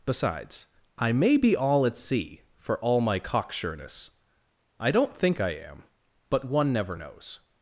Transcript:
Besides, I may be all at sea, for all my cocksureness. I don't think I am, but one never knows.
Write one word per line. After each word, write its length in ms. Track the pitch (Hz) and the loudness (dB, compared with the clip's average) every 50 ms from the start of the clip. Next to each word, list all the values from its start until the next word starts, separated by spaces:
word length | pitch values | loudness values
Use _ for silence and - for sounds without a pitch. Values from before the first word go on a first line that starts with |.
| _ | _
Besides, 600 | - 127 - - 104 82 73 57 - - - - _ _ _ _ _ _ | -2 -2 0 0 -2 -2 -4 -10 -12 -14 -16 -16 _ _ _ _ _ _
I 140 | - 117 117 | -2 0 2
may 260 | 117 127 165 247 294 | 2 4 4 6 6
be 180 | 285 247 233 196 | 6 6 4 4
all 300 | - 131 139 143 143 131 | 4 2 2 4 4 4
at 120 | 120 120 | 2 0
sea, 460 | - - - 135 117 80 - - - _ _ _ _ | -2 -4 -2 -2 -2 -2 -4 -12 -20 _ _ _ _
for 180 | - - 113 - | -4 -4 -4 -2
all 220 | 113 120 123 120 | 0 2 2 4
my 180 | 117 110 101 92 | 4 2 0 0
cocksureness. 920 | - - - 113 - - - - - 85 80 73 67 - - - - - _ _ _ _ _ _ _ _ _ _ _ _ _ _ | -2 0 -2 -2 -2 -2 -8 -6 -6 -6 -6 -8 -12 -12 -10 -10 -10 -12 _ _ _ _ _ _ _ _ _ _ _ _ _ _
I 120 | 110 - | -2 0
don't 260 | - 226 277 - - | 2 2 2 0 0
think 240 | - - 180 175 - | 0 0 0 2 0
I 120 | 98 90 | -2 -4
am, 320 | 80 76 76 76 73 - - _ _ _ _ _ _ _ _ _ | -4 -6 -10 -16 -18 -20 -20 _ _ _ _ _ _ _ _ _
but 160 | 143 - - | -2 -2 -2
one 280 | 123 131 147 147 143 127 | -2 0 0 2 2 0
never 220 | 110 98 92 90 | 0 -2 -2 -6
knows. 460 | 80 78 69 52 - - - - - _ _ _ _ | -10 -10 -14 -14 -14 -14 -14 -14 -14 _ _ _ _